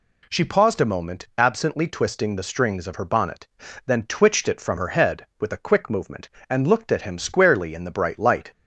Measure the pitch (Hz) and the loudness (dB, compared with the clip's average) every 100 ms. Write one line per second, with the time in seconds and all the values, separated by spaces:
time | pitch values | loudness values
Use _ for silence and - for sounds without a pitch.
0 | _ _ _ - 160 196 220 220 123 92 | _ _ _ -4 0 4 2 2 0 0
1 | 85 90 - - 123 - 160 147 160 - | -6 -10 -10 2 2 2 -4 -2 -6 -2
2 | 110 - 107 98 - - 120 95 87 - | -2 0 -4 -4 -6 0 0 0 -8 -10
3 | 92 113 90 - - _ - - - 120 | -2 0 0 -6 -20 _ -20 -14 -2 -2
4 | 113 - 214 208 - 107 - 90 90 165 | -2 2 4 4 -4 -4 -4 -4 -2 2
5 | 113 - - _ 104 - - 202 - 101 | 0 0 -14 _ -8 -6 0 0 2 -6
6 | - - - _ - 131 135 226 - 113 | -6 -14 -18 _ -4 -2 2 0 2 -2
7 | 101 87 - 185 185 117 82 80 87 92 | -2 -8 -2 4 4 4 0 -8 -8 -2
8 | 85 - 113 92 - _ | -2 2 2 2 -4 _